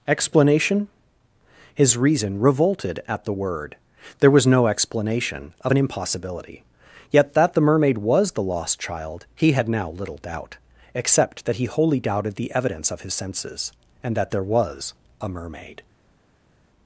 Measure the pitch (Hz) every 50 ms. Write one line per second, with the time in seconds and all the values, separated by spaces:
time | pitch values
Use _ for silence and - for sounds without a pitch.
0 | _ - 151 - - - - 160 143 143 147 156 - - 196 208 208 - _ _
1 | _ _ _ _ _ _ _ _ _ _ _ - - - _ - 143 123 117 120
2 | 127 147 156 127 107 98 98 98 110 139 139 135 160 190 196 185 - - 165 -
3 | - - 110 - _ 113 101 95 98 95 87 78 73 73 - _ _ _ _ _
4 | - - - _ - 139 139 143 123 131 131 131 120 110 104 - - _ - 113
5 | 104 107 113 123 - - 78 69 69 76 _ _ - 127 127 139 139 127 - 101
6 | - - - 92 90 90 90 82 - - - - _ _ _ _ _ - - -
7 | - _ - 143 139 - _ 156 165 180 - 165 151 147 156 156 151 139 127 107
8 | 101 110 131 175 208 180 _ - 98 95 90 85 80 - - _ - - 87 80
9 | 80 78 80 87 - _ _ - 160 160 139 131 113 110 113 110 95 80 82 90
10 | 101 - 76 69 - 85 82 78 73 - - _ _ _ - _ - _ _ 127
11 | 120 - - - 131 - - - - - 110 101 123 107 - - 156 165 147 123
12 | 110 120 101 104 101 107 98 - 117 - - 127 127 120 92 78 78 - 90 82
13 | - 95 - - 107 95 95 - - - - - - - _ _ _ _ _ _
14 | - 123 113 107 98 - - 101 95 98 110 117 107 80 69 69 - - - _
15 | _ _ _ _ - 95 92 87 85 82 78 - 67 67 - - _ _ _ _
16 | _ _ _ _ _ _ _ _ _ _ _ _ _ _ _ _ _